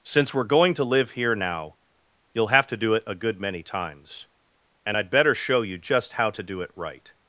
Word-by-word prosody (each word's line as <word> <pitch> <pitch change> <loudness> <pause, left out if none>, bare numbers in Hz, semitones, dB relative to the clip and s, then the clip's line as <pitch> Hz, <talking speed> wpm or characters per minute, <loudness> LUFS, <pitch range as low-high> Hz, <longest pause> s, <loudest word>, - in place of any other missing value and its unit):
Since 145 -2 +2
we're 130 -2 0
going 170 +5 +5
to 145 - 0
live 130 -1 +2
here 120 -1 0
now, 85 -6 -5 0.6
you'll 115 -1 +1
have 135 +2 +6
to 120 - -6
do 110 0 +1
it 110 - -1
a - - -6
good 110 +2 -4
many 100 -4 -5
times, 80 -3 -9 0.6
and 105 0 -1
I'd 100 -4 -1
better 145 +3 +6
show 125 -1 +1
you 95 -4 -7
just 85 - -1
how - - +1
to - - -10
do 95 -2 -9
it - - -8
right." - - -12
110 Hz, 220 wpm, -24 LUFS, 90-130 Hz, 0.6 s, have